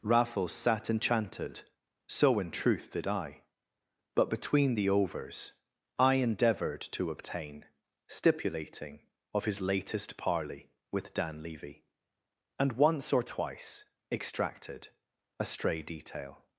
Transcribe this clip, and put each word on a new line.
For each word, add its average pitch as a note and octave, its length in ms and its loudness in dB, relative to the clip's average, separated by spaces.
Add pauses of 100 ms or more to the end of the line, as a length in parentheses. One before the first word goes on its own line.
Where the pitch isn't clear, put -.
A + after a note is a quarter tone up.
Raffles G#2+ 480 2
sat - 380 4
enchanted; A2 720 0 (460)
so C3 320 4
in F2+ 100 -2
truth - 400 2
did E2+ 160 -4
I; F2+ 380 -4 (720)
but - 160 4
between C#3 420 2
the G#2 160 2
overs E2+ 640 0 (460)
I C3 160 4
endeavoured A2+ 680 2 (120)
to F2 180 -2
obtain D2+ 560 -8 (420)
stipulating D#2+ 960 -2 (320)
of G#2 100 -2
his G2 160 0
latest G2 560 0
parley D#2 540 -4 (200)
with G2 220 -4
Dan D#2+ 300 -4
Levy, D2+ 420 -12 (760)
and C3+ 140 2
once C#3+ 400 2
or B2+ 100 2
twice - 600 -4 (260)
extracted - 760 -2 (500)
a G#2+ 60 -2
stray E2+ 380 2
detail. D2 640 -10 (140)